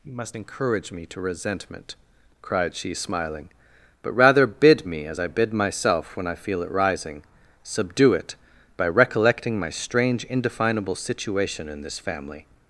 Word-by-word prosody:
'You 135 - -16
must 115 -2 -9
encourage 115 +1 -4
me 85 -2 -12
to 95 - -12
resentment,' 90 -2 -7 0.4
cried - - -2
she, - - -6
smiling, 80 -4 -6 0.5
'but - - -7
rather 130 +2 +8
bid 150 +2 +6
me, 75 -3 -7
as 80 +3 -7
I 90 -1 -2
bid 115 +2 -1
myself, 100 -4 0
when 90 -3 -5
I 85 - -3
feel 90 +1 -5
it - - -7
rising, 85 -6 -1 0.4
subdue - - +3
it - - -5 0.4
by - - 0
recollecting 115 0 +3
my 85 -4 -4
strange 120 - 0
indefinable 115 -6 -1
situation 100 -9 -4
in 75 -1 -12
this - - -8
family!' 75 +1 -9
95 Hz, 155 wpm, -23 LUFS, 85-120 Hz, 0.5 s, rather